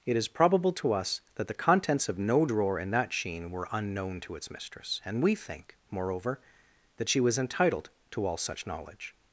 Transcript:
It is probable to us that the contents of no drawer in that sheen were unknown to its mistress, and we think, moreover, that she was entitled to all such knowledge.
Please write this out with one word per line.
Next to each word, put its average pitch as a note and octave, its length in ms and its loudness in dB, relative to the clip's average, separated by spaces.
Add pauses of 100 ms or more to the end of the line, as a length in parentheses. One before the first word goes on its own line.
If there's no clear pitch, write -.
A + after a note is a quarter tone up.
It A#2+ 140 2
is A2 100 0
probable F3+ 460 4
to B2+ 200 0
us - 280 -2 (140)
that G#2+ 120 -4
the - 140 -8
contents D#3+ 480 4
of F#2 80 -4
no A#2+ 300 4
drawer G2+ 340 2
in F#2 120 -4
that A#2 200 0
sheen E2+ 400 -6
were F2+ 200 -6
unknown G2 500 -4
to E2+ 160 -10
its - 140 -12
mistress, - 540 -10
and G#2+ 160 -2
we G3+ 140 4
think, - 420 -12 (140)
moreover, F#2 500 -2 (560)
that - 120 -4
she C3+ 120 2
was A#2+ 180 4
entitled C3 500 0 (220)
to G#2+ 140 -4
all E2+ 120 -2
such - 300 -6
knowledge. E2 460 -12 (200)